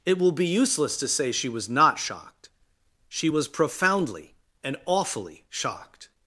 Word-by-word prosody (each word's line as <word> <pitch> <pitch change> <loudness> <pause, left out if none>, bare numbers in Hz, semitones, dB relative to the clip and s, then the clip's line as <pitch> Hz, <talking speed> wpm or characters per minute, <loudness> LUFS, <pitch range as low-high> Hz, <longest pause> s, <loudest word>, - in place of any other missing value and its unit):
It 185 +1 +3
will 180 0 +4
be 175 +2 0
useless 215 - +2
to 135 - -3
say 120 - +1
she 130 - -1
was 115 -2 -6
not 145 +6 +6
shocked. - - -8 0.6
She 160 - -2
was 155 -2 +1
profoundly 185 +2 0 0.3
and 135 +1 -4
awfully 185 0 -2
shocked. - - -7
160 Hz, 155 wpm, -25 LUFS, 135-185 Hz, 0.6 s, not